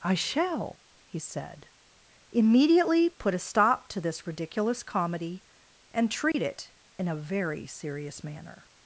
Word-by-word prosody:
"I 185 +2 +2
shall," 325 - -1 0.3
he - - -8
said, - - -9 0.6
"immediately 325 +9 +6
put 210 - -2
a - - -2
stop 215 +6 +3
to 195 - -6
this 165 -1 -5
ridiculous 185 +9 -3
comedy, 175 -2 -4 0.5
and 230 0 +1
treat 300 +7 0
it - - -5 0.3
in 185 - -3
a 165 - -2
very 155 +1 -4
serious 145 -1 -9
manner." 155 +1 -14
195 Hz, 135 wpm, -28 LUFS, 165-245 Hz, 0.6 s, immediately